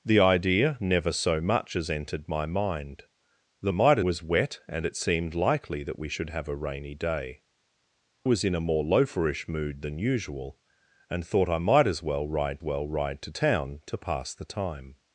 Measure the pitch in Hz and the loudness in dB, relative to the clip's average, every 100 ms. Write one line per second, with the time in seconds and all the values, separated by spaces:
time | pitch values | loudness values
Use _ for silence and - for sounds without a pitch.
0 | - 107 92 92 92 92 147 135 95 90 | 6 6 8 6 4 4 2 0 2 2
1 | 82 - 90 80 87 117 - 92 80 76 | 2 0 0 2 2 0 0 -4 -2 -4
2 | 73 80 76 78 78 92 101 80 71 69 | -4 -6 -4 -4 -2 -2 -2 -4 -8 -14
3 | _ _ _ _ _ _ 98 90 131 135 | _ _ _ _ _ _ -2 4 4 6
4 | 90 82 80 85 139 - - 80 82 - | 2 0 2 2 2 -6 -8 -4 -4 -2
5 | - 85 85 82 95 147 - 76 73 69 | 0 0 0 0 0 0 -4 -6 -6 -6
6 | 76 - 82 82 73 73 73 69 71 73 | -6 -6 -6 -6 -6 -6 -6 -6 -10 -6
7 | 82 78 65 64 _ _ _ _ _ _ | -4 -2 -6 -14 _ _ _ _ _ _
8 | _ _ 131 117 101 87 82 78 76 104 | _ _ 0 2 2 0 2 0 4 2
9 | 139 92 80 73 - 80 76 71 73 76 | 2 2 0 0 -6 -4 -4 -6 -8 -4
10 | 113 127 85 69 65 - _ _ _ _ | -2 -2 -4 -10 -10 -14 _ _ _ _
11 | _ 85 85 101 85 82 90 139 123 80 | _ -6 0 2 2 2 4 4 4 0
12 | 80 71 76 76 73 73 78 71 76 76 | -2 -2 -2 -2 -2 -4 -4 -4 -2 -2
13 | 71 71 - - 151 98 67 71 - - | -2 -4 -12 -2 0 0 -4 -10 -10 -10
14 | - 71 65 - - - 95 73 67 67 | -4 -6 -6 -14 -10 -6 -6 -6 -14 -20
15 | _ | _